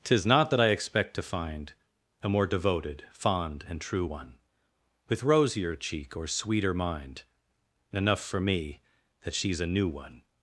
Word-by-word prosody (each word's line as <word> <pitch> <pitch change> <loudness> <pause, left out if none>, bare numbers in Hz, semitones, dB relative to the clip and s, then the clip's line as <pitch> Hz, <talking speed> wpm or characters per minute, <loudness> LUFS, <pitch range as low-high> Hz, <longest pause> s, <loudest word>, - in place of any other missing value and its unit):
'Tis 115 -7 +3
not 150 +7 +7
that 130 -5 +4
I 115 - +8
expect 105 -3 +1
to - - -3
find 75 -2 -7 0.5
A 100 - -1
more 100 0 +3
devoted, 85 -7 -1
fond 85 -2 -2
and 85 -3 -9
true 95 -3 -2
one, 75 -7 -9 0.7
With 115 0 -1
rosier 125 - +3
cheek 75 -2 -7
or 80 - -6
sweeter 105 0 0
mind 75 -7 -5 0.7
Enough 100 -1 +2
for 100 - -4
me 85 -7 -1 0.4
that - - -7
she's 95 -4 0
a 85 - -1
new 95 +2 +1
one. 70 -6 -9
90 Hz, 160 wpm, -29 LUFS, 80-105 Hz, 0.7 s, I